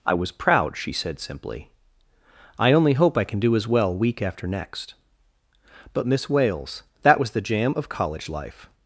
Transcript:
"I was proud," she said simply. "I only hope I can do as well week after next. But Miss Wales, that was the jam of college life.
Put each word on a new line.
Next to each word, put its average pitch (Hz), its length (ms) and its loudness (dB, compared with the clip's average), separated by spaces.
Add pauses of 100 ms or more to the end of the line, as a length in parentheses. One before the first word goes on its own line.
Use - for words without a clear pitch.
"I 90 80 2
was 90 180 -2
proud," 127 460 2
she - 140 -8
said 76 280 -6
simply. - 520 -12 (840)
"I 117 140 4
only 151 220 4
hope 160 240 4
I 107 60 2
can 101 160 -4
do 117 160 2
as 107 120 -2
well 110 280 2
week 113 260 0
after 92 260 -6
next. - 480 -8 (960)
But 120 140 -2
Miss 131 220 0
Wales, 104 540 0 (180)
that 147 180 6
was 127 140 -4
the 107 100 -2
jam 113 340 0
of 151 140 -6
college 78 400 -4
life. 73 400 -12 (160)